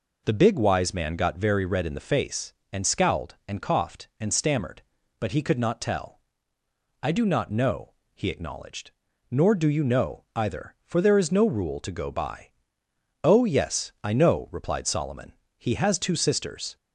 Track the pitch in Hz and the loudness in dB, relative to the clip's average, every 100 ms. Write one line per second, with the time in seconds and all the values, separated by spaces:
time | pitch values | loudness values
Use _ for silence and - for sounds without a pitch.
0 | _ _ - 107 196 180 104 92 90 92 | _ _ -4 4 4 6 2 2 0 -4
1 | 78 85 87 87 107 101 92 92 85 69 | -4 -2 -2 0 0 0 0 -2 -2 -6
2 | - 143 - - - _ _ 98 98 - | -2 -2 -2 -8 -12 _ _ -6 -4 0
3 | 180 87 60 - - 101 - 156 80 - | 0 0 -6 -16 -10 -10 -2 -2 -2 -10
4 | - _ 107 - 156 135 82 - _ _ | -20 _ -4 -2 0 -2 -4 -14 _ _
5 | _ _ 113 147 143 131 117 117 - 90 | _ _ -2 -2 2 4 4 0 -4 -4
6 | - _ _ _ _ _ _ _ _ _ | -6 _ _ _ _ _ _ _ _ _
7 | 135 175 220 139 101 107 131 71 55 _ | -2 0 2 0 0 0 0 -2 -8 _
8 | _ _ 98 - 80 65 - - - _ | _ _ -4 -4 -8 -10 -14 -14 -16 _
9 | _ _ _ 123 185 202 156 147 139 127 | _ _ _ 2 2 4 2 2 2 2
10 | 82 - _ - 107 - - _ _ 170 | 0 -6 _ -4 -4 -4 -12 _ _ 2
11 | 202 202 165 190 220 113 85 71 - 80 | 4 4 4 2 2 2 -2 -4 -8 -6
12 | 71 69 71 57 - _ _ _ _ _ | -4 -4 -6 -8 -18 _ _ _ _ _
13 | _ _ 143 220 240 131 78 - - _ | _ _ 4 4 4 0 0 -4 -8 _
14 | 104 117 165 82 - 82 - 69 - - | -2 4 4 4 -4 -10 -4 -4 -2 -4
15 | 69 69 - _ _ _ - 113 190 196 | -6 -10 -16 _ _ _ -4 0 0 0
16 | - 165 - 131 80 - - - _ | -2 0 0 -2 -6 -10 -14 -14 _